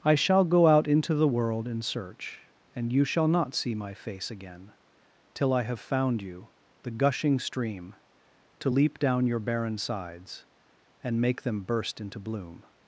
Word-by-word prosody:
I 155 0 +6
shall 190 +6 +5
go 175 -1 +6
out 150 -1 +7
into 155 +3 +3
the 155 0 +4
world 115 -3 -1
in 115 -1 -4
search, 115 - -7 0.4
and 120 -1 -4
you 140 +3 +4
shall 160 +3 +1
not 160 -5 +2
see 120 -3 -1
my 100 -2 -7
face 100 +1 -8
again 95 -1 -15 0.6
till 135 -2 +1
I 125 - +3
have 120 0 -5
found 130 -3 -1
you 95 +2 -12 0.4
the 125 - -7
gushing 140 +3 +2
stream 105 -7 -6 0.6
to 135 - 0
leap 140 +4 +2
down 125 -3 +2
your 120 -1 -1
barren 115 -1 -2
sides 90 -5 -7 0.6
and 115 -1 -2
make 125 +1 0
them 105 -6 -3
burst 115 +2 -3
into 105 +1 -9
bloom!" 100 -5 -9
120 Hz, 170 wpm, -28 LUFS, 105-140 Hz, 0.6 s, out